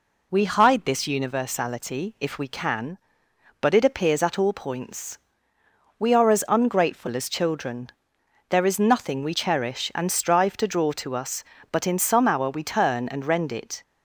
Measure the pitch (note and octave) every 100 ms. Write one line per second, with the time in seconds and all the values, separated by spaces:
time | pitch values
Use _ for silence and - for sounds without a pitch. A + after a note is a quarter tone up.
0 | _ _ _ F#3+ G3+ G3+ A3+ C4 - C3
1 | - C#3 C3 C3 B2+ - A#2+ A#2+ - C3
2 | G3 _ C#3 - C#3 - D#3+ A2+ B2+ F#3
3 | _ _ _ _ _ _ F#3 G3 C4 -
4 | E3+ D3+ E3+ - G3 G3+ C#3 B2+ - -
5 | - - _ _ _ _ _ _ _ _
6 | A3+ A#3 A3+ G#3+ - A3 B3 F#3+ E3 -
7 | B2 A#2+ - - E3+ D#3 C3 A#2+ B2 _
8 | _ _ _ _ _ F3+ F#3 F#3+ G#3 A#3+
9 | - C3+ D3 E3+ - D#3 A#2+ A#2+ - -
10 | F3 - - E3+ G3 - G#3+ F3+ D#3 C#3+
11 | C#3+ B2+ C3+ - - - - D#3+ F#3 F3+
12 | - A#3 B3 D3 C3+ D3 D#3 A3 E3 A#2+
13 | B2 C#3 C3+ E3+ D#3 A#2 - - _ _